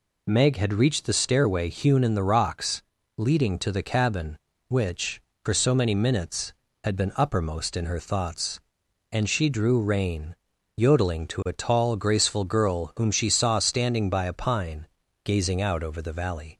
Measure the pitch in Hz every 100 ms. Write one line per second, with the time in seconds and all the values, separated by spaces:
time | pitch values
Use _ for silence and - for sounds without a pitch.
0 | _ _ - 110 143 107 104 101 143 -
1 | - - - 127 127 90 85 - 143 135
2 | 120 104 95 113 95 - - - _ _
3 | _ - 110 156 117 87 - 95 - 127
4 | 123 98 78 76 _ _ _ 127 98 87
5 | - - _ _ - 101 131 131 120 101
6 | 120 113 82 - - _ _ _ 107 98
7 | 95 - 147 95 80 80 - 90 87 85
8 | - 101 87 85 - - _ _ _ _
9 | _ 110 104 - 151 113 110 123 104 101
10 | 92 80 80 - _ _ _ - 120 147
11 | 92 82 82 - 92 - - 117 120 107
12 | 104 107 - 107 95 110 104 87 85 -
13 | 110 - 107 - 120 110 - 127 123 117
14 | 98 95 90 85 - 117 85 78 78 _
15 | _ _ - 101 92 92 101 82 80 80
16 | 80 80 90 82 78